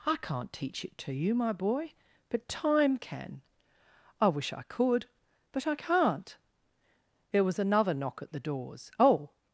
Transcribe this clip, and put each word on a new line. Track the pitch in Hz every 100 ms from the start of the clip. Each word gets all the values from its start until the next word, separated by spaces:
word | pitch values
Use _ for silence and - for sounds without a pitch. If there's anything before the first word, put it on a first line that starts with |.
I | - 311
can't | - 131 120
teach | - 135 -
it | - -
to | -
you, | 135 175
my | 240 233
boy, | 180 196 262 320 _ _ _ _
but | 233 -
Time | - 302 302 285 269
can: | - 135 - 139 _ _ _ _ _ _ - _
I | 208
wish | 147 -
I | -
could, | - - 254 240 - _ _ _ _
but | 269 311
I |
can't." | 294 - 359 269 147 - - _ _ _ _ _ _ _ _ _
There | 202
was | 190 180
another | 196 208 196
knock | 139 139 -
at | -
the | 151
doors. | 151 139 127 127 - -
"Oh!" | 262 170 147 _ _